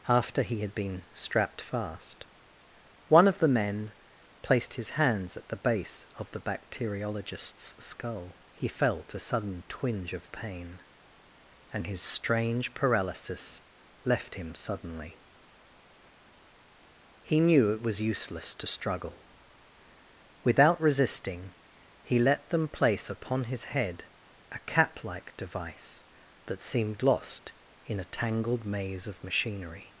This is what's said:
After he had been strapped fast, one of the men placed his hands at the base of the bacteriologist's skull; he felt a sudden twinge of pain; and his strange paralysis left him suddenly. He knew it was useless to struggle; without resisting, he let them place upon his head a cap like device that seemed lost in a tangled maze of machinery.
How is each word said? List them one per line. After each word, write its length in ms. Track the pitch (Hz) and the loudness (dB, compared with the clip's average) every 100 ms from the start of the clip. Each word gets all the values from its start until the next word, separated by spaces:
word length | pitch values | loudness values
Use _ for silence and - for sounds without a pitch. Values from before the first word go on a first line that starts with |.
| - | 6
After 340 | 120 - - | 4 4 0
he 200 | 101 110 | 0 -2
had 120 | 101 | -2
been 320 | 104 98 95 - | -2 -4 -4 -8
strapped 480 | - - 113 101 - | -10 0 2 2 -4
fast, 640 | - 123 95 80 - - - - - - - - - - - | -6 -4 -4 -8 -12 -14 -18 -20 -20 -20 -20 -20 -20 -20 6
one 200 | 156 196 | 8 8
of 100 | - | 6
the 100 | 151 | 4
men 460 | 123 104 104 107 - - - - - | 4 2 -4 -6 -12 -20 -20 -20 -20
placed 320 | - 127 - | 2 2 2
his 180 | - 113 | -6 -4
hands 460 | - 147 104 90 - | 2 2 2 -2 -8
at 120 | - | -8
the 60 | |
base 520 | 104 127 110 85 - - - | -4 0 0 -4 -10 -12 -12
of 140 | 107 | -8
the 80 | 101 | -6
bacteriologist's 1400 | 107 98 - - 113 101 104 107 98 90 - - - - | -6 -8 -10 -6 -4 -4 -4 -6 -8 -8 -8 -6 -10 -8
skull; 640 | - - 120 107 90 - - | -10 -6 -6 -6 -10 -14 -20
he 160 | - 120 | -6 -6
felt 460 | - 135 85 - | 2 0 0 -6
a 60 | - | -4
sudden 440 | - 117 104 90 - | -2 0 -2 -8 -10
twinge 460 | - 131 107 87 | -4 -2 -2 -6
of 180 | 87 - | -10 -10
pain; 500 | - 113 90 87 87 - - - - - - - - - | -12 -10 -8 -12 -14 -18 -20 -20 -20 -20 -20 -20 -20 -8
and 140 | 110 | -6
his 160 | 87 92 | -4 0
strange 720 | - - - 113 117 117 123 | 0 0 2 2 2 0 -4
paralysis 880 | - 135 110 92 - - 92 - - - - - - | 0 2 4 2 -4 -6 -6 -6 -8 -16 -20 -20 -6
left 320 | 127 120 - | 0 0 -2
him 200 | - 82 | -10 -8
suddenly. 640 | 82 - 98 87 82 78 - - - - - - - - - - - - - - - - - - - - - | -6 -6 -6 -6 -10 -12 -16 -20 -20 -20 -20 -20 -20 -20 -20 -20 -20 -20 -20 -20 -20 -20 -20 -20 -20 -20 -20
He 180 | - 156 | 0 4
knew 320 | 165 160 104 | 8 8 6
it 120 | 110 | 4
was 180 | 117 101 | 0 0
useless 540 | 110 104 - 82 - | 0 0 -4 -4 -4
to 100 | - | -4
struggle; 580 | - - - 90 85 - - - - - - - - - - - - - | -2 -2 -2 -4 -6 -12 -20 -20 -20 -20 -20 -20 -20 -20 -20 -20 -20 0
without 380 | 127 113 147 175 | 2 8 6 6
resisting, 720 | 156 135 131 - - 87 95 - - - - - | 4 4 4 2 -2 -8 -12 -16 -20 -20 -20 -20
he 160 | - 123 | 0 4
let 320 | 123 143 - | 4 2 0
them 180 | 165 156 | 0 0
place 400 | - 131 101 - | 2 2 2 -4
upon 360 | - - 131 | -8 -4 -4
his 220 | 120 127 | -2 -6
head 400 | - 143 101 87 - - - - - | -4 -2 -2 -6 -16 -20 -20 -20 -16
a 60 | - | -14
cap 380 | - - 156 - | 0 4 4 0
like 340 | 104 90 - - | -8 -8 -10 -12
device 680 | 92 95 82 - - - - - - - - | -6 -6 -6 -10 -10 -12 -14 -20 -20 -20 -8
that 160 | 101 | -2
seemed 400 | - 123 107 104 | 0 2 0 2
lost 500 | 131 107 - - - - - - | 2 2 0 -6 -8 -16 -20 -18
in 140 | - 101 | -6 -6
a 60 | |
tangled 600 | 92 - 113 113 113 120 | -4 -2 0 0 0 0
maze 400 | 107 101 95 95 | -2 -4 -4 -4
of 180 | 107 95 | -6 -8
machinery. 680 | 92 - 117 101 85 90 - - | -4 -2 -2 -4 -8 -12 -16 -20